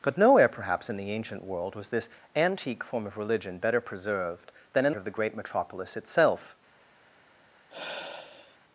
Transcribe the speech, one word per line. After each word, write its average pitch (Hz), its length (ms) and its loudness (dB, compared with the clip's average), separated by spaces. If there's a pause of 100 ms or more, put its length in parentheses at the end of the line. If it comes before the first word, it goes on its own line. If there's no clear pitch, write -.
But 135 160 0
nowhere, 202 320 10
perhaps, 95 400 -4
in 107 80 -4
the 98 140 -6
ancient 110 320 -6
world 92 320 -4
was 104 140 -12
this 117 200 -2 (260)
antique 160 480 -2
form 113 220 -6
of 101 120 -10
religion 104 420 -2
better 113 220 2
preserved 92 680 -6 (220)
than 131 120 2
in 147 100 2
of 98 80 -10
the 101 60 -6
great 107 260 -2
metropolis 95 600 -6
itself. 113 600 2 (2250)